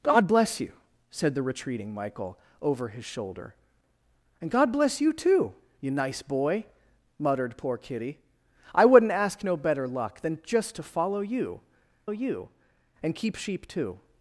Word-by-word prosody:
God 235 -4 +6
bless 225 0 +4
you!" - - -6 0.4
said 150 -6 -1
the 140 - -1
retreating 125 -5 -6
Michael, 100 -2 -8 0.2
over 130 -5 -1
his 120 +2 -13
shoulder." 95 -2 -9 0.8
And 165 - -7
God 260 - +5
bless 285 0 +2
you, 310 +1 +4
too, 370 +5 +3 0.3
you 135 -1 -4
nice 135 -1 -2
boy! 145 +10 -1 0.5
muttered 130 -4 -1
poor 130 -4 -4
Kitty." 130 +5 -8 0.5
I - - +8
wouldn't 235 -2 +10
ask 205 +1 0
no 180 -3 0
better 145 -4 0
luck, 125 0 -6
than 160 -1 -3
just 225 +6 0
to 165 - -9
follow 175 +6 -2
you 220 +5 -4 0.5
you, 225 +5 -5 0.5
and 160 +1 -2
keep 220 -3 -3
sheep 190 -4 -6
too." - - -5
160 Hz, 155 wpm, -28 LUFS, -, 0.8 s, wouldn't